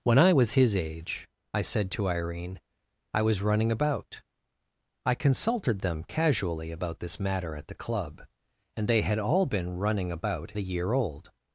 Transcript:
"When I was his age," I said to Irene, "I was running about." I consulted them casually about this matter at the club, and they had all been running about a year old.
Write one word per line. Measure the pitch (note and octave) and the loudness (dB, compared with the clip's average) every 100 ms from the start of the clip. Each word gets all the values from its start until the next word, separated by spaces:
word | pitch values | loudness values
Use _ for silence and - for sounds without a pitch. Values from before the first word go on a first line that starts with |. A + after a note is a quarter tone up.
"When | - A#2+ | 4 6
I | F#3 | 6
was | D#3+ A#2+ | 6 4
his | C3+ B2 | 4 4
age," | G2 D#2+ D#2+ D#2+ - - _ _ | 2 -4 -8 -8 -10 -12 _ _
I | G#2 | -2
said | G2+ A2 G2 | 0 0 0
to | - F#2+ | -2 0
Irene, | F2 E2+ E2+ F2 F#2+ _ _ _ _ _ | 0 -2 -6 -8 -10 _ _ _ _ _
"I | G#2+ | 0
was | A2 G2 | 2 2
running | G#2 G#2+ A2+ | 2 2 2
about." | A#2 D3+ A2 - - _ _ _ _ _ _ _ _ | 0 0 -2 -8 -20 _ _ _ _ _ _ _ _
I | B2+ | -4
consulted | B2 C#3 B2+ - A#3+ - G2+ | 2 2 4 2 0 0 0
them | F#2 E2 | 0 -2
casually | E2 - D#3+ B2 F#2 D#2+ D#2+ | -4 0 2 2 0 -4 -6
about | E2 E2+ E2+ | -4 -4 -4
this | F2 - | -4 0
matter | G2 F#2+ E2+ | 0 0 -2
at | D2+ - | -8 -10
the | |
club, | - - A2 D#2+ D2 - _ _ _ _ | -10 -4 -4 -4 -10 -20 _ _ _ _
and | - G#2+ | -4 2
they | A2+ | 2
had | E2+ G#2+ | 2 0
all | G#2 E3+ | 2 2
been | E3 G#2 F2 F2+ | 2 0 -2 -2
running | G#2 G#2+ F2+ | 0 0 -2
about | E2+ G#2+ E2 D#2+ G#2+ | -2 -2 -4 -6 -6
a | |
year | F#2 F2+ F2+ | -4 -2 0
old. | C3 G2 D2 - _ _ | 0 -2 -6 -16 _ _